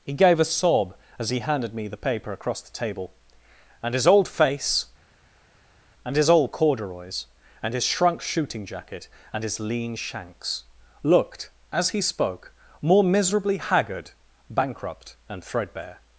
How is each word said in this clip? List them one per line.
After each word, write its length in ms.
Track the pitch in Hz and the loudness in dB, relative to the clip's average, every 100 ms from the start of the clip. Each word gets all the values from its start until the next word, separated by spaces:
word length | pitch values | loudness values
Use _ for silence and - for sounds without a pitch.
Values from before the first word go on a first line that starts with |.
He 100 | - | -10
gave 260 | 139 185 165 | 4 6 6
a 60 | |
sob 500 | 160 - 180 131 95 - _ - | 2 2 2 2 0 -6 _ -8
as 100 | 113 | -4
he 100 | 123 | -2
handed 340 | 127 147 117 | 0 -2 -2
me 140 | 113 107 | -6 -8
the 100 | - | -4
paper 340 | 143 113 107 | -4 -4 -4
across 300 | 98 - 110 | -6 -4 -6
the 100 | - | -10
table; 420 | - 113 95 92 _ _ _ _ - _ _ | -6 -6 -6 -10 _ _ _ _ -20 _ _
and 100 | 120 | -4
his 140 | 123 139 | 2 6
old 200 | 202 190 | 6 4
face, 600 | - 147 143 - - - - _ _ _ _ _ _ _ _ _ _ | 2 2 2 -2 -2 -4 -18 _ _ _ _ _ _ _ _ _ _
and 120 | 127 143 | -2 0
his 140 | 147 | 6
old 220 | 170 131 | 4 4
corduroys, 760 | - 156 127 98 90 90 - - _ _ - | 2 0 2 -4 -8 -10 -12 -14 _ _ -8
and 120 | 110 | -4
his 100 | 120 | -2
shrunk 380 | - - 175 165 | -4 2 2 2
shooting 440 | - 170 147 113 98 | -4 -2 -2 -6 -8
jacket, 420 | 92 - 98 - - - | -10 -10 -14 -14 -20 -8
and 120 | 110 | -6
his 160 | 110 - | -4 -4
lean 360 | 107 120 117 113 | -4 -4 -4 -8
shanks, 680 | - 110 90 - - - - - - _ | -8 -10 -14 -12 -8 -8 -10 -20 -20 _
looked, 500 | 143 170 - - - _ _ | 4 4 4 -10 -18 _ _
as 180 | 151 175 | -4 -2
he 120 | 208 | -2
spoke, 520 | - - 113 92 - _ - - | -4 -2 -2 -2 -14 _ -20 -6
more 220 | 151 196 | 4 4
miserably 540 | 185 196 190 208 196 190 | 6 2 2 0 0 -4
haggard, 540 | - 175 107 92 - _ _ _ _ | 0 0 0 -8 -10 _ _ _ _
bankrupt, 680 | 113 170 - 92 80 - - - | -4 -4 -6 -10 -10 -18 -20 -14
and 160 | 98 | -12
threadbare. 560 | - 120 98 92 90 90 _ | -6 -4 -4 -8 -14 -16 _